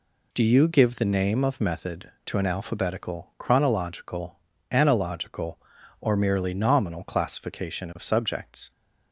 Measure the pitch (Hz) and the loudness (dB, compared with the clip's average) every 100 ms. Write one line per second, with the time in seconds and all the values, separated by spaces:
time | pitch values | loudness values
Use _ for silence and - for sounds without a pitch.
0 | _ _ _ - 113 123 165 156 123 120 | _ _ _ 0 4 6 6 6 4 4
1 | 101 98 98 113 135 - 95 82 90 85 | 0 2 2 0 -2 0 -2 -2 -6 -10
2 | - _ - 104 95 90 - 104 92 90 | -14 _ -4 0 0 -2 -4 -4 -4 -4
3 | - 85 - _ - 131 147 101 87 - | -8 -8 -10 _ 2 2 4 0 -2 -8
4 | - 87 87 _ _ _ _ 127 151 117 | -8 -8 -8 _ _ _ _ 2 4 2
5 | 87 85 - - 82 - _ - - _ | 0 -6 -10 -6 -8 -8 _ -20 -20 _
6 | 113 101 101 98 92 92 110 139 92 85 | 0 2 2 2 0 0 2 2 0 -8
7 | - 90 82 - 87 - 87 - 85 85 | -2 -2 0 -2 -6 -6 -8 -6 -10 -6
8 | - 110 113 - - - - _ _ _ | 0 0 0 -6 -8 -12 -12 _ _ _
9 | _ | _